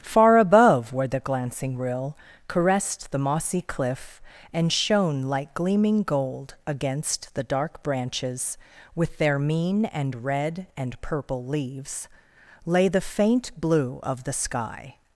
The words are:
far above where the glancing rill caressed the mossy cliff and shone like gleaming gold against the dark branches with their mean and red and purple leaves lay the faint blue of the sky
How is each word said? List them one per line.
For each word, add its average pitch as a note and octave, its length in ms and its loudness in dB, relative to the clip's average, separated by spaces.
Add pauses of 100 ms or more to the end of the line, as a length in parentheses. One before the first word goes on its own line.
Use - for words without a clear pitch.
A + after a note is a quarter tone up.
far A3+ 360 6
above G3 540 6
where C3 160 -2
the C3 120 -2
glancing B2+ 580 -4
rill B2+ 400 -4 (300)
caressed F#3 640 0
the C#3 60 -2
mossy D3 440 0
cliff - 600 -6 (320)
and E3 180 2
shone E3+ 520 2
like C#3 300 -4
gleaming G#3 500 2
gold C3+ 520 -4 (120)
against C#3 680 -4
the C#3 100 -4
dark C#3 400 -4
branches B2+ 760 -4 (380)
with E3 220 -2
their D3 220 2
mean E3+ 460 0
and C3+ 380 -4
red D3+ 520 -4
and B2 260 -6
purple C3 440 -6
leaves C3+ 640 -6 (580)
lay F3+ 220 4
the F#3 140 2
faint A3+ 560 2
blue D3+ 460 0
of B2+ 220 -6
the C#3 80 -4
sky - 600 -6 (200)